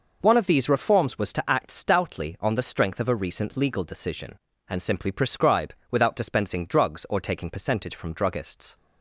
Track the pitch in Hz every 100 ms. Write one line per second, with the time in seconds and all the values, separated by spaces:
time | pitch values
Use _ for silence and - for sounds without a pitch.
0 | _ _ 202 240 190 147 127 139 - 202
1 | 135 - 104 - - 131 - - - 180
2 | 175 - 78 90 107 110 - - 104 -
3 | 117 117 92 - 104 - 139 107 85 -
4 | 90 78 - - _ _ _ 92 - 101
5 | 98 - 131 - 151 98 78 - _ 120
6 | 117 - 110 110 101 90 85 156 101 76
7 | - 101 - 87 85 95 - 120 90 -
8 | 85 80 95 85 - - - - _ _